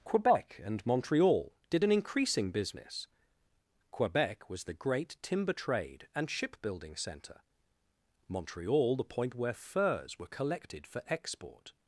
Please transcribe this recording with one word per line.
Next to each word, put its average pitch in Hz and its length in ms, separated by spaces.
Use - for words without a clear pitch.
Quebec - 600
and 104 220
Montreal 127 680
did 170 160
an 208 80
increasing 208 600
business. - 560
Quebec 104 580
was 92 140
the 87 100
great 135 480
timber 185 320
trade 85 640
and 151 140
shipbuilding 85 680
centre; - 460
Montreal 98 680
the 127 80
point 123 320
where 120 180
furs 147 640
were 87 100
collected - 600
for - 200
export. - 640